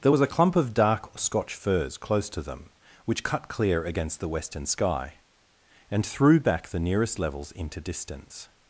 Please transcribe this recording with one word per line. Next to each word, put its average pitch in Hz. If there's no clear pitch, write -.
There 135
was 143
a 139
clump 175
of 131
dark 110
Scotch -
firs 85
close 104
to 82
them, 67
which 110
cut -
clear 92
against 82
the 87
western 78
sky, 71
and 104
threw 151
back 101
the 87
nearest 98
levels 71
into 82
distance. -